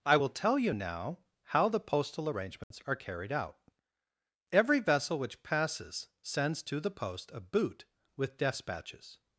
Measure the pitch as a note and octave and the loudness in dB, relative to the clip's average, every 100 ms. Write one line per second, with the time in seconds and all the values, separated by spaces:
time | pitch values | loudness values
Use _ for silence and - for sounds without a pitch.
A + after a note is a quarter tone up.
0 | C#3+ D3 C3+ - G#3 C#4 A#3 A2 F#2 E2+ | 6 6 6 2 2 2 2 0 -2 -4
1 | G#2 F3 _ _ - D3 G#3 G#3 - D3 | -6 -8 _ _ 0 2 4 0 0 0
2 | C#3+ - D#3 A2 F#2+ - - - - C3+ | 0 -4 -4 -4 -6 -8 -16 -12 -6 -4
3 | - F2 G2+ C#3+ E2+ - _ _ _ _ | -4 -8 -4 -4 -4 -10 _ _ _ _
4 | _ _ _ _ _ F3+ A3+ C#4+ F#3+ C#3+ | _ _ _ _ _ 4 6 4 4 2
5 | - D#3+ B2 - - D3+ D#3 - - - | 2 -2 -2 -6 -2 0 0 -4 -10 -12
6 | - _ - - C#3+ D#3+ - C#3+ F#3+ G3 | -14 _ -6 -2 -2 -2 -4 -4 -4 -6
7 | G2 F2+ - - F#2 G#3 D#3 - - _ | -8 -8 -10 -14 -2 0 0 -4 -20 _
8 | _ - C3+ - C#3 - - E2+ - - | _ -6 -6 -2 -2 -2 -8 -8 -10 -18
9 | - - _ | -20 -20 _